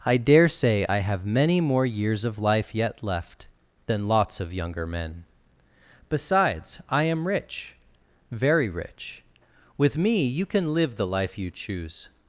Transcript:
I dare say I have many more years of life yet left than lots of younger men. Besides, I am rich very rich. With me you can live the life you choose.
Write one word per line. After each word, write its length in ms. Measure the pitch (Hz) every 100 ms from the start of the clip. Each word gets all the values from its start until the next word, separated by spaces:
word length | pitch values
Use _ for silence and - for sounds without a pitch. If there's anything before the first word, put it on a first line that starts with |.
I 120 | - 123
dare 300 | 120 151 170
say 380 | - 123 104 95
I 120 | 101
have 260 | 98 98
many 360 | 98 117 151 180
more 240 | 156 131
years 400 | 131 104 107 107
of 140 | 117 107
life 340 | 107 107 -
yet 300 | 107 113 -
left 440 | 107 87 - - - _ _ _ -
than 200 | 107 101
lots 320 | 110 101 -
of 140 | 87
younger 340 | 90 85 85 82
men. 360 | 85 80 85 85 _ _ _ _ _ _ - _
Besides, 720 | 151 - 190 175 82 - - -
I 140 | 135
am 240 | 160 165 170
rich 480 | 202 - - - - _ _ _ _ _
very 380 | 113 135 160 113
rich. 540 | 85 - - - - _ _ _ _ _ -
With 220 | 143 143
me 260 | 196 226
you 220 | 127 135 190
can 280 | 202 165
live 220 | 156 156 107
the 100 | 95
life 320 | 95 95 -
you 120 | 92
choose. 600 | - - 92 82 - - _